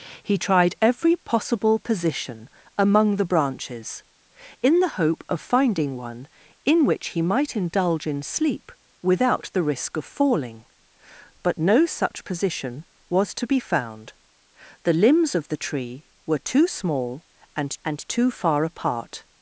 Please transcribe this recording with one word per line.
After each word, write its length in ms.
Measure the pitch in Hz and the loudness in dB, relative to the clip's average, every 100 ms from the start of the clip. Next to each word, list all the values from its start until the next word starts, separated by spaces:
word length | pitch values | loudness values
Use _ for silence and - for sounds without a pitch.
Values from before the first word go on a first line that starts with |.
| - - | -20 -16
He 140 | - 202 | -2 -2
tried 380 | - 185 180 - | 2 4 4 4
every 340 | 226 247 330 | 2 4 0
possible 640 | 339 - 226 - 233 220 220 | 0 0 -4 -2 0 2 0
position 720 | - 202 170 - - 113 107 _ _ - | -2 -2 -2 -2 -10 -12 -16 _ _ 0
among 380 | 202 208 214 | 4 4 2
the 140 | 202 180 | 0 2
branches, 760 | 175 139 131 - 120 110 - _ _ _ - - - | 2 0 -4 -10 -12 -12 -16 _ _ _ -20 -20 -2
in 180 | 262 339 | 2 4
the 180 | 359 - | 2 2
hope 240 | 160 165 - | 0 0 -4
of 100 | 160 | -6
finding 580 | - 254 277 180 143 127 | 0 2 2 0 -2 -4
one 300 | 120 117 135 _ - _ | -10 -12 -16 _ -20 _
in 200 | - 339 | 2 4
which 240 | 247 160 - | 4 2 -2
he 120 | 170 | -2
might 340 | 170 220 294 | 0 0 0
indulge 520 | 220 175 196 180 160 156 | -2 0 0 0 0 -2
in 140 | 143 | -6
sleep 500 | - - 311 214 - - _ _ | -6 -2 -2 -2 -10 -20 _ _
without 480 | 180 180 247 170 - | 0 2 2 0 -2
the 100 | 190 | -2
risk 340 | 151 139 - 160 | 0 -2 -6 -8
of 80 | |
falling, 600 | - - 285 202 123 113 - _ _ _ - - - _ | -10 0 2 2 -2 -10 -20 _ _ _ -20 -20 -20 _
but 140 | 180 - | -2 0
no 280 | 165 233 | 2 4
such 380 | 330 - - - | 2 0 -4 -4
position 600 | - 175 190 - 127 123 - _ _ | -10 -4 -4 -4 -8 -10 -16 _ _
was 240 | 175 196 | 0 0
to 100 | - | -4
be 140 | 240 269 | -2 -2
found; 540 | - 156 117 110 110 - _ _ _ _ - - | 0 -2 -2 -12 -18 -20 _ _ _ _ -20 -4
the 80 | - | 0
limbs 420 | 160 214 320 320 | 4 6 4 2
of 140 | 170 - | -2 -4
the 120 | 208 | -8
tree 480 | - 139 123 127 _ _ | -6 -6 -6 -12 _ _
were 140 | - 151 | -4 -4
too 280 | - 262 349 | 2 2 2
small 600 | - 180 139 123 131 _ _ _ | 0 -2 -2 -4 -8 _ _ _
and 240 | - 143 - | -6 -6 -6
and 220 | 165 151 - | -6 -8 -6
too 240 | - 247 | -2 -2
far 360 | - 170 147 160 | 0 0 0 -2
apart. 580 | - 156 120 - - _ _ | -2 -4 -4 -8 -16 _ _